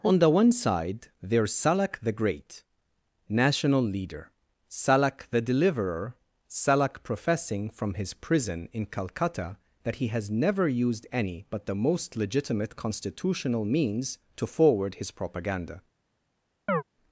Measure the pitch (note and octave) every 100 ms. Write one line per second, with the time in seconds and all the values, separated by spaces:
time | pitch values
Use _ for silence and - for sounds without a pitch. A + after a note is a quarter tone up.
0 | - F#3 D#3+ E3 A#3 A#3 - F2 E2+ G#2+
1 | - _ F#2+ A2+ G#2 - D#3 F#3 G3 -
2 | A2+ G#2+ G#2+ D2+ - - _ _ _ _
3 | _ _ _ G#2+ C3+ C#3 D3 C#3 A2+ G2
4 | F#2 D2 - _ _ _ _ - - C3+
5 | D3+ - - A#2 A#2 C3 F#3 C3+ F#2+ E2
6 | A2 - _ _ _ - - C#3 C#3 -
7 | - A2 - E3 - G2+ G#2 - G#2+ G2
8 | F#2+ - - D#3+ A2 E2+ F2 A#2 G#2 -
9 | F#2 - E3+ - F2 G2+ _ _ A#2+ -
10 | A#2+ A#2 G#2 A2 D#3+ G3 E3+ B2 B2 A2
11 | - B2 G2 E2+ - G#2 - G2 B2 E3+
12 | - - G2+ C3+ - A2 G#2 - A2 G#2
13 | G2+ - F#3 F3+ C3+ A#2 G#2 D3 B2+ G#2+
14 | C3+ - _ - A#2 - D#3+ G#2+ G2 -
15 | G2+ - F2+ F#2 E2+ F#2+ D#2+ E2+ _ _
16 | _ _ _ _ _ _ - B4+ - _
17 | _